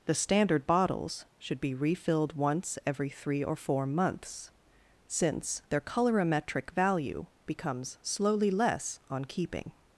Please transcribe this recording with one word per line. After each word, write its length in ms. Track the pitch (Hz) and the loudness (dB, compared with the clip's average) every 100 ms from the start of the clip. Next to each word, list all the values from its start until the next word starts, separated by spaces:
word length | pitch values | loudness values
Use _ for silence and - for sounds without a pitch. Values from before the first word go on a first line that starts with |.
The 100 | - | 0
standard 500 | 156 - 202 202 151 | 0 4 4 6 4
bottles 600 | - 170 185 - - - - _ | 4 4 4 0 -4 -8 -14 _
should 240 | - 131 | -8 -4
be 140 | 139 | -2
refilled 580 | 131 151 180 - 160 151 | 0 0 2 2 2 2
once 460 | 139 143 156 - - - | 2 0 0 -2 -4 -4
every 220 | 139 139 | -2 -4
three 340 | - 147 143 | -4 -2 -2
or 120 | 143 | -2
four 300 | 151 - 135 | -4 0 0
months, 640 | 135 151 180 - - - - _ _ _ _ _ _ | 0 2 0 -2 -12 -14 -16 _ _ _ _ _ _
since 520 | - 170 - - - _ | 0 2 0 -6 -8 _
their 100 | 147 | -2
colorimetric 920 | - - 240 220 170 151 - 135 - | 0 0 2 4 2 0 0 -6 -4
value 560 | - 190 185 127 76 - _ - | 0 2 2 -2 -6 -10 _ -8
becomes 520 | 156 156 123 131 - | -6 -4 -6 -8 -10
slowly 500 | - - 202 214 208 | -8 0 2 2 2
less 500 | 190 233 - - - - | 2 2 0 -6 -10 -8
on 140 | 135 | -6
keeping. 480 | 139 - 170 - - - _ | -4 -4 -4 -4 -10 -18 _